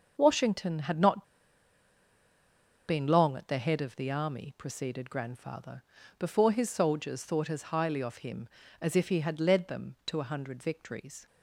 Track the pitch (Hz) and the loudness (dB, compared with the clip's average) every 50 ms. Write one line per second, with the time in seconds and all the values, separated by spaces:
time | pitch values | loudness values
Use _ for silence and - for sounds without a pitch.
0 | _ _ _ - 285 302 - - 262 226 196 - - 180 165 156 143 - 170 156 | _ _ _ 6 6 6 6 6 2 0 0 0 -4 -4 -4 -2 -2 -2 2 6
1 | 185 202 - 202 _ _ _ _ _ _ _ _ _ _ _ _ _ _ _ _ | 6 6 6 4 _ _ _ _ _ _ _ _ _ _ _ _ _ _ _ _
2 | _ _ _ _ _ _ _ _ _ _ _ _ _ _ _ _ _ - 170 147 | _ _ _ _ _ _ _ _ _ _ _ _ _ _ _ _ _ -2 -2 0
3 | 139 139 160 170 165 147 131 135 - - 143 131 113 165 160 151 147 123 - - | 2 4 6 6 6 4 2 -6 -6 -4 -4 -2 0 0 0 0 -2 -8 -6 -6
4 | 131 131 139 143 151 156 139 120 - 143 - - - 139 - - 139 127 123 127 | -6 -4 -4 -2 -4 -4 -4 -6 -10 -12 -16 -12 -12 -12 -8 -6 -6 -6 -6 -8
5 | 123 - - 135 120 120 123 - - 135 123 123 - 127 123 131 _ _ _ - | -10 -8 -8 -8 -8 -8 -10 -12 -12 -12 -12 -12 -12 -14 -16 -16 _ _ _ -20
6 | - - _ _ 180 170 - 220 214 226 208 233 240 - - - 180 156 151 151 | -20 -20 _ _ -8 0 4 6 6 6 6 4 0 -2 2 2 2 2 2 0
7 | - 143 127 127 - - 170 156 151 160 160 143 - - 165 160 165 165 151 139 | -4 -8 -8 -8 -6 -2 -2 -2 0 -2 -6 -8 -6 -4 -2 0 0 0 -2 -2
8 | 127 120 - - - 123 120 117 117 - _ - - - - _ - 165 - 185 | -4 -6 -8 -10 -12 -10 -10 -10 -12 -14 _ -20 -20 -20 -14 _ -4 2 2 2
9 | 170 - 190 165 147 165 160 156 160 175 190 185 180 - 131 123 123 131 131 _ | 2 2 0 0 0 -2 -2 0 4 4 4 4 2 -4 -8 -8 -8 -12 -14 _
10 | _ - - 156 135 117 151 143 139 131 131 123 - 165 160 _ - - 120 110 | _ -6 -6 -6 -4 -4 -6 -8 -6 -10 -12 -6 -4 -4 -4 _ -10 -10 -10 -10
11 | - 139 - - - _ _ _ | -10 -14 -18 -18 -20 _ _ _